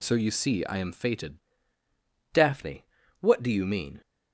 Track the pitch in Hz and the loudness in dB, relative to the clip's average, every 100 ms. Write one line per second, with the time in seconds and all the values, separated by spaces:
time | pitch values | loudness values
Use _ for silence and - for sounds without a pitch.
0 | - 120 107 - 143 101 - 98 92 - | 0 0 2 0 -2 -2 -2 -4 -6 -4
1 | 123 113 76 80 _ _ _ _ _ _ | -4 -4 -8 -14 _ _ _ _ _ _
2 | _ _ _ 156 147 139 76 69 _ _ | _ _ _ 4 4 2 -10 -12 _ _
3 | _ _ 196 233 127 104 95 101 71 67 | _ _ 2 2 2 0 0 -2 -4 -14
4 | _ _ _ | _ _ _